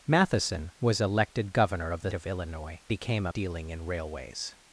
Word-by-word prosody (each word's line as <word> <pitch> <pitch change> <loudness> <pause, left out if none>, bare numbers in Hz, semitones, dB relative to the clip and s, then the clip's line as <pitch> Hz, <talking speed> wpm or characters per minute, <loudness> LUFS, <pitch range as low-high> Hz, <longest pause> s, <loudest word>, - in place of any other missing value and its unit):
Matheson 145 - +4
was 115 -4 +4
elected 105 0 +2
Governor 95 -7 +3
of 85 -1 -3
the 95 - -2
Of 95 -5 -5
Illinois, 80 -4 -6
became 110 -2 -1
a 85 - -3
dealing 85 -4 -4
in 80 0 -8
railways. 80 -3 -5
95 Hz, 165 wpm, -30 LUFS, 80-105 Hz, -, Matheson